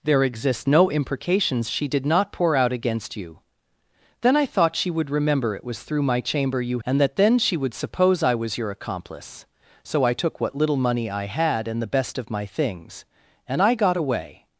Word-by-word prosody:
There 145 -3 +4
exist 130 0 -2
no 165 +6 +6
imprecations 145 - 0
she 145 +5 -1
did 140 0 -1
not 175 +6 +2
pour 170 -4 +1
out 125 -2 +3
against 115 -3 -4
you. 85 -6 -10 0.8
Then 250 +3 +5
I 295 -1 +4
thought 170 -10 +2
she 185 - 0
would 160 -4 -2
remember 145 -6 0
it - - -13
was 120 -2 -8
through 150 -1 -2
my 125 -3 +1
chamber 135 -2 -1
you 125 0 -3
and 135 +3 +1
that 140 -1 +2
then 215 +5 +5
she 190 -7 +2
would 130 -5 -3
suppose 185 -1 +1
I 125 -1 +4
was 115 -2 -4
your 110 -4 -3
accomplice; - - -10 0.4
so 145 -3 -1
I 120 0 +3
took 165 +5 -3
what - - -3
little 150 -1 +1
money 120 -3 0
I 100 0 -4
had 115 -2 -1
and 115 +1 -3
the 115 - -7
best 135 0 -1
of 120 -3 -7
my 105 -1 -4
things, 100 - -5 0.4
and 180 - -1
I 225 +5 +5
got 185 -5 +2
away. 135 -7 -4
135 Hz, 210 wpm, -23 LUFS, 120-160 Hz, 0.8 s, no